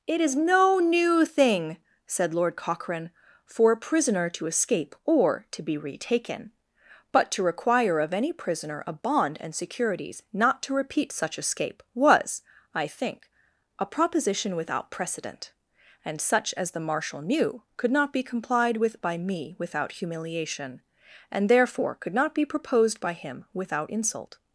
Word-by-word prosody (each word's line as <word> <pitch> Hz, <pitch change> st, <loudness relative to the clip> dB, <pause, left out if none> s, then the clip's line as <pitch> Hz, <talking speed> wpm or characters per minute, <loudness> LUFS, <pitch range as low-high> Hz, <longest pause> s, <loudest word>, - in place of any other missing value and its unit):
"It 330 Hz, +1 st, +1 dB
is 305 Hz, -5 st, +2 dB
no 370 Hz, +5 st, +6 dB
new 340 Hz, -1 st, +5 dB
thing," 220 Hz, -, +3 dB, 0.3 s
said 175 Hz, -3 st, -1 dB
Lord 170 Hz, -1 st, +1 dB
Cochrane, 170 Hz, 0 st, -5 dB, 0.3 s
"for 225 Hz, 0 st, +5 dB
a 230 Hz, -, -8 dB
prisoner 235 Hz, -, +2 dB
to 165 Hz, -, -7 dB
escape 160 Hz, -2 st, +1 dB
or 325 Hz, +11 st, +3 dB
to -, -, -8 dB
be 160 Hz, -3 st, -3 dB
retaken; 220 Hz, -, -4 dB, 0.6 s
but -, -, +5 dB
to 195 Hz, -, 0 dB
require 180 Hz, 0 st, +3 dB
of 155 Hz, +3 st, -1 dB
any 270 Hz, -, 0 dB
prisoner 155 Hz, -, -6 dB
a 170 Hz, -, -7 dB
bond 150 Hz, 0 st, 0 dB
and 160 Hz, -1 st, -10 dB
securities 175 Hz, -1 st, -4 dB
not 235 Hz, +6 st, +3 dB
to 275 Hz, -, -3 dB
repeat 275 Hz, +2 st, -1 dB
such -, -, -4 dB
escape -, -, -3 dB
was, 285 Hz, +4 st, +5 dB, 0.3 s
I -, -, -1 dB
think, -, -, -7 dB, 0.5 s
a -, -, -2 dB
proposition 255 Hz, -, 0 dB
without 165 Hz, 0 st, -4 dB
precedent, -, -, -7 dB, 0.5 s
and 155 Hz, 0 st, -5 dB
such 220 Hz, -1 st, +2 dB
as 180 Hz, -1 st, -4 dB
the 170 Hz, -, -7 dB
marshal 155 Hz, -2 st, -4 dB
knew 245 Hz, -, -1 dB
could 245 Hz, +1 st, 0 dB
not 290 Hz, 0 st, +2 dB
be 260 Hz, -1 st, 0 dB
complied 240 Hz, -1 st, 0 dB
with 225 Hz, 0 st, -1 dB
by 170 Hz, -1 st, -2 dB
me 175 Hz, -2 st, -6 dB
without 170 Hz, -4 st, -4 dB
humiliation, 160 Hz, -7 st, -6 dB, 0.5 s
and 205 Hz, +2 st, 0 dB
therefore 245 Hz, 0 st, +4 dB
could 180 Hz, -, -9 dB
not 290 Hz, +5 st, +2 dB
be 300 Hz, -1 st, +2 dB
proposed 230 Hz, -8 st, +1 dB
by 175 Hz, -1 st, -3 dB
him 170 Hz, -, -12 dB
without 165 Hz, -5 st, -4 dB
insult. 220 Hz, +2 st, -3 dB
215 Hz, 155 wpm, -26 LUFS, 165-270 Hz, 0.6 s, no